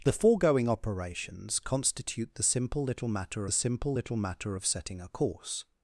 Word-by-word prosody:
The - - +4
foregoing 175 - +5
operations 105 0 -3
constitute 130 -2 -1
the - - -10
simple 125 +6 +3
little 125 -2 -3
matter 105 -1 -4
simple 125 +6 +1
little 120 -2 -3
matter 100 -1 -4
of 95 +1 -8
setting 95 -2 -1
a 90 - -13
course. - - -4
115 Hz, 155 wpm, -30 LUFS, 100-130 Hz, -, foregoing